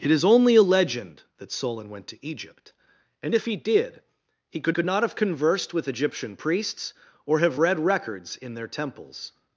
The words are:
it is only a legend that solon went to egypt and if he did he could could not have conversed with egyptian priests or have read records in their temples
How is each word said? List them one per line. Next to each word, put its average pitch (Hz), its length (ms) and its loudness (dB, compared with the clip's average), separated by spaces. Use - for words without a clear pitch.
it 147 80 -2
is 151 160 4
only 240 300 6
a 220 80 8
legend 127 600 0
that 98 140 -14
solon 113 380 -6
went 101 180 -14
to - 180 -20
egypt 131 480 -14
and 175 140 0
if 220 100 2
he 226 100 -2
did 170 460 0
he 156 100 -8
could 151 160 0
could 170 160 0
not 190 180 0
have 214 120 -2
conversed 175 580 0
with 160 160 -2
egyptian 120 480 -4
priests - 560 -4
or 151 140 2
have 151 220 2
read 170 200 4
records 156 580 -2
in 120 180 -12
their 117 120 -8
temples - 680 -10